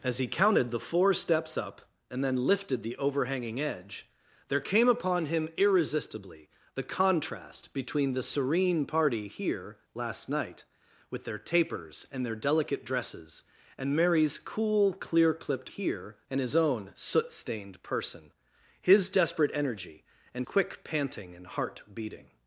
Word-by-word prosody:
As 125 -2 +1
he 130 -1 +1
counted 180 - +4
the 120 - -2
four 185 +8 +3
steps 160 -3 +2
up, - - -5 0.3
and 130 +2 -3
then 130 -1 0
lifted 195 - +1
the 115 +2 -5
overhanging 135 -3 -1
edge, 100 -9 -5 0.4
there 140 - +1
came 220 - +4
upon 185 -9 +2
him 160 0 0
irresistibly 145 - +1 0.3
the - - -3
contrast 185 -5 -1
between 135 0 -1
the 130 0 -1
serene 160 +4 +2
party 145 -10 +1
here - - -5 0.2
last - - -3
night, - - -4 0.4
with - - -7
their - - -4
tapers 160 - -1
and 130 -2 -3
their 115 -2 -3
delicate 140 +4 0
dresses 115 - -3 0.3
and 140 +1 -1
Mary's 160 -3 +5
cool 215 -3 +1
clear 165 -1 +3
clipped 135 -5 -5
here 105 - -5
and 135 - 0
his 130 +2 0
own 135 -12 +2
soot - - +1
stained 100 -4 -4
person, - - -4 0.5
his 190 0 +7
desperate 165 -5 +3
energy 110 - -4 0.3
and 125 0 -4
quick 185 +9 -1
panting 135 - -3
and 90 +1 -16
heart - - -5
beating. 110 - -9
140 Hz, 145 wpm, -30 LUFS, 120-165 Hz, 0.5 s, his